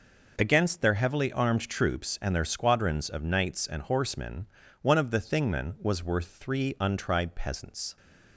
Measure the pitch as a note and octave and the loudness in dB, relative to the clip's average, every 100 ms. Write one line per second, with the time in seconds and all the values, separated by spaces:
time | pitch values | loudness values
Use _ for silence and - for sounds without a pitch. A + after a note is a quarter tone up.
0 | - - - - A2 D3+ F3 - A2 G2+ | -20 -20 -16 -2 4 4 4 2 2 4
1 | B2+ D3 C3+ - A#2+ A2+ - - F#2 C2 | 0 0 -2 0 2 2 -2 0 0 0
2 | - - G2+ F2 D#2+ - A#2+ A#2+ G2+ D2+ | -6 -4 0 0 0 0 2 4 2 0
3 | - E2 D#2+ F#2+ F2+ - - D#2+ D2 C3 | -4 -4 0 0 0 -4 -6 -6 -2 -2
4 | C3 - A#1 B1 G#2 - - _ B2+ D#3 | 0 -4 -8 -8 -12 -16 -20 _ 4 4
5 | C3 A2 - D#3 C3+ D2 C#2 - G#2+ F2+ | 4 -2 0 0 0 0 -4 -4 -2 -2
6 | E2+ F2 F2 - - C3+ C3+ - G2 G2 | 0 -2 -2 -12 -4 -2 -2 0 -2 -2
7 | - F2 F2 - - - - - - - | 0 0 0 -4 -4 -6 -10 -10 -10 -12
8 | - - - | -20 -20 -20